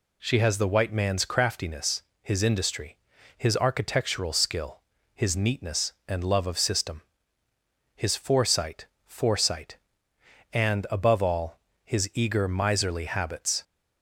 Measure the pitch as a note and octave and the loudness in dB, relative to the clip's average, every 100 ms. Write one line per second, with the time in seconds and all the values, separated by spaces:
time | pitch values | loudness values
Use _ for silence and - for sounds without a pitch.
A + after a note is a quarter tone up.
0 | _ _ - A#2+ A2+ G2+ G2+ G#2 A2+ G#2+ | _ _ 0 4 4 2 2 2 2 0
1 | G2+ F#2+ - - A#2+ - F2 D2+ - - | 0 0 0 2 2 0 -8 -4 -4 -4
2 | _ _ - F#2+ G#2+ G#2 - - D2+ - | _ _ -4 0 2 2 -2 -6 -12 -16
3 | _ _ - _ A#2+ G#2 B2+ - G#2+ C3+ | _ _ -20 _ 0 2 0 0 -2 -2
4 | - - F2+ - - E2+ C#2+ - _ _ | -2 -4 -2 0 0 -2 -6 -12 _ _
5 | _ - G2+ F2 G#2 C3+ E2+ E2 - _ | _ -4 -2 2 0 -2 -6 -4 -4 _
6 | - F#2 F2+ G2 F2+ E2+ - G2 - D#2 | -6 -4 0 0 0 -2 -2 -2 -4 -10
7 | _ _ _ _ _ _ _ _ _ _ | _ _ _ _ _ _ _ _ _ _
8 | G#2+ - - C3+ A#2 - D#2+ - - _ | -4 -4 2 2 4 2 0 -10 -20 _
9 | _ - A#2+ G#2 - D#2+ D#2 - _ _ | _ 0 2 2 0 -2 -10 -20 _ _
10 | _ _ - - _ A#2+ A2 G#2 - G2+ | _ _ -20 -20 _ 0 2 0 -2 2
11 | A2+ A2 F#2 E2+ E2+ - _ _ _ A2+ | 4 4 2 0 -4 -12 _ _ _ -2
12 | F#2+ - A#2 G#2+ G2 F#2 G2+ G2+ G2 E2+ | -2 -2 0 0 0 0 2 2 0 -4
13 | E2 G2 E2 E2 - - - _ _ _ | -4 -4 -4 -4 -4 -4 -8 _ _ _